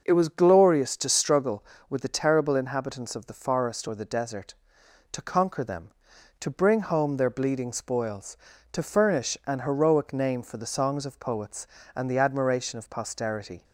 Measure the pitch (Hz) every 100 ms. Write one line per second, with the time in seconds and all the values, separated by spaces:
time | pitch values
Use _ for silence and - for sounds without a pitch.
0 | - 175 165 - 175 190 190 156 127 -
1 | 131 - - 147 131 104 - - _ 135
2 | 131 - 156 156 147 135 131 135 135 127
3 | 117 117 - - - 127 123 113 - 107
4 | 104 117 117 104 - - _ _ _ _
5 | _ - - 180 185 - 120 90 101 _
6 | _ - _ _ 160 131 190 220 185 160
7 | 147 135 127 131 135 131 123 - - 123
8 | 113 101 - - - - _ - - 208
9 | 214 156 110 - - 135 127 139 156 156
10 | 143 135 135 123 117 113 110 - 135 143
11 | 139 - - 110 104 - - - - -
12 | 131 127 135 135 131 127 - 117 - -
13 | 110 - 113 110 98 87 _